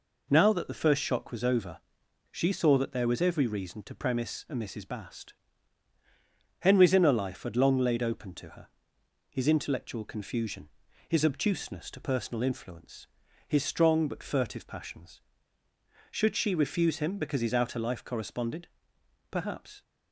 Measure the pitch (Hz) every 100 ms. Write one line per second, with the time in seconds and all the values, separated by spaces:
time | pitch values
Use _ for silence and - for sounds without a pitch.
0 | _ _ _ 147 208 185 - 127 156 143
1 | - 127 - 113 123 123 90 80 _ _
2 | _ _ _ - 175 196 160 135 131 127
3 | 120 120 180 170 123 104 90 107 - 107
4 | 131 120 117 - - 131 107 107 90 117
5 | 92 - - _ _ _ _ _ _ _
6 | _ _ _ _ _ _ 180 202 175 185
7 | 170 120 98 92 123 110 135 135 123 120
8 | 117 117 98 85 87 95 92 _ _ _
9 | _ _ _ - 127 160 - 131 - 117
10 | 107 107 98 117 113 - 78 _ _ _
11 | _ 160 151 - 208 180 - 90 - -
12 | - 131 - 113 131 127 - 82 - -
13 | - _ _ _ _ 147 - - 165 160
14 | 151 113 - 139 123 117 - 92 - -
15 | 87 - _ _ _ _ _ _ _ _
16 | _ - 220 - 214 175 143 - 170 -
17 | 156 202 147 131 117 123 120 120 113 123
18 | - 117 110 123 117 156 - _ _ _
19 | _ _ _ 180 202 - - - _ _
20 | _